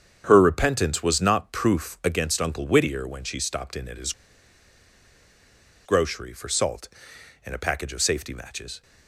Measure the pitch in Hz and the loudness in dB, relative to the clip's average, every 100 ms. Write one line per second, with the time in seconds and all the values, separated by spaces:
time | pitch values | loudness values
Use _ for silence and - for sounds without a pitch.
0 | _ _ - 104 90 80 240 - 82 71 | _ _ 8 8 8 4 0 2 -2 0
1 | 85 78 95 107 - - 117 82 - - | 0 2 2 2 -2 0 0 0 -4 -4
2 | 90 85 80 - 82 71 71 135 147 67 | -2 -2 -2 -2 -2 -4 2 2 2 -6
3 | 64 69 65 67 - 69 65 73 62 60 | -10 -10 -10 -6 -6 -6 -8 -10 -12 -10
4 | 64 - _ _ _ _ _ _ _ _ | -8 -10 _ _ _ _ _ _ _ _
5 | _ _ _ _ _ _ _ _ - 92 | _ _ _ _ _ _ _ _ 0 2
6 | 78 - 64 60 60 - 85 55 - - | 2 -6 -14 -16 -6 -2 -2 -4 -18 -20
7 | - - - - - 65 - 69 71 60 | -20 -20 -20 -18 -12 -6 -4 -4 -8 -4
8 | - 76 - 64 - - 60 - _ _ | -2 -2 -4 -14 -14 -16 -14 -18 _ _